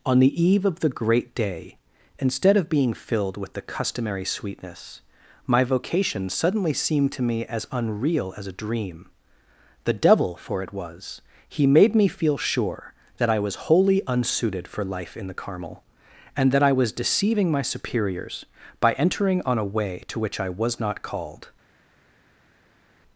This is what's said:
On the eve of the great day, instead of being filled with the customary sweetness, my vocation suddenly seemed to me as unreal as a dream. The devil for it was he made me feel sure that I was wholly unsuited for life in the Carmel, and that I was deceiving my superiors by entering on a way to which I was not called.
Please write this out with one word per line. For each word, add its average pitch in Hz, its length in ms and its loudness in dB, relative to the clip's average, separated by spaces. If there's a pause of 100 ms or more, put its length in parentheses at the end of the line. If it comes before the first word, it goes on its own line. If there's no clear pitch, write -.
On 127 140 4
the 135 260 6
eve 190 220 4
of 185 140 0
the 156 100 2
great 117 460 0
day, 92 420 -6 (400)
instead 190 400 4
of 165 120 0
being 139 220 2
filled 101 460 -4
with 98 160 -8
the 101 80 -8
customary 107 640 -4
sweetness, - 760 -10 (440)
my 123 180 2
vocation 123 640 -2
suddenly 180 460 0
seemed 143 380 0
to - 100 -6
me 117 240 -2
as 117 260 -6
unreal 117 640 -2
as 101 120 -8
a 95 60 -8
dream. 104 580 -6 (720)
The 117 100 0
devil 131 440 2
for 95 260 -6
it 92 100 -10
was 87 480 -12 (260)
he 143 200 0
made 170 260 8
me 208 140 4
feel 147 320 -2
sure - 560 -4 (220)
that 117 120 2
I 113 80 4
was 101 320 -4
wholly 190 380 4
unsuited 117 600 -2
for - 160 -6
life 92 320 -8
in 107 120 -8
the 92 80 -8
Carmel, 90 480 -10 (520)
and 135 160 4
that 139 120 4
I 143 80 6
was 127 200 2
deceiving 202 600 0
my 143 100 0
superiors - 840 -4 (320)
by 117 140 4
entering 185 520 2
on 123 140 0
a 107 60 -2
way 101 420 -2
to - 120 -6
which 107 200 -4
I 95 100 -2
was 107 300 -2
not 104 240 -4
called. - 480 -8 (1600)